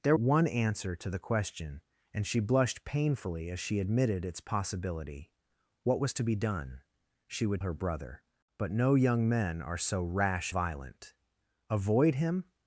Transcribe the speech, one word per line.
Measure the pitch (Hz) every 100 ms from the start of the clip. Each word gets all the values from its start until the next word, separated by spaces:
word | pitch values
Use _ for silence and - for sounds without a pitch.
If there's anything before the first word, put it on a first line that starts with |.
There | 143 151
one | 120 151 170
answer | 120 113 104 95 85
to | 98
the | 90
question, | - 113 95 - 78 71 _ _ _
and | 110 101
she | 120
blushed | 104 131 123 -
painfully | - 147 151 139 95 82 82
as | 90
she | - 104
admitted | 95 117 127 95
its | 90 -
possibility. | - 107 95 95 92 82 76 71 73 _ _ _ _ _
What | - 127
was | 135
to | -
be | 117
done? | 107 107 92 67 64 _ _ _ _ _
She | - 110
would | 98
her | 95
brother; | 80 92 78 67 65 _ _ _ -
but | 98
no | 107 127 139
young | 127 117 113
men | 117 95 82
are | 71 87
so | - 95
rash | 87 92 98 90 -
violent. | 92 87 73 65 - - _ _ _ _ _ _
Avoid | 107 98 110 160 131
him? | 165 185 - _